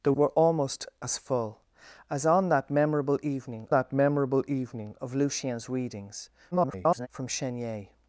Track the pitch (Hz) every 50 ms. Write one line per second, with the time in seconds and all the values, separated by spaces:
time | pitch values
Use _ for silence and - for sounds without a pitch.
0 | - 147 139 135 147 143 _ 160 160 165 165 156 139 131 - - - - _ _
1 | 147 120 - - _ - 135 123 113 107 110 _ _ _ _ _ - - - -
2 | - _ 147 139 139 160 165 190 190 180 156 139 - - 143 147 147 151 151 147
3 | 139 143 143 - - 151 139 131 - - 117 110 110 - 151 131 123 - 139 139
4 | 139 143 147 143 139 127 135 135 - - 143 131 127 113 - 117 104 107 104 -
5 | 143 120 123 139 143 139 - - - 131 120 117 - - 127 127 127 117 - 104
6 | 98 101 - - - - _ _ _ _ 175 180 170 139 - 95 90 165 175 -
7 | 123 - _ - 131 123 - - 147 127 123 120 120 113 110 104 98 - _ _
8 | _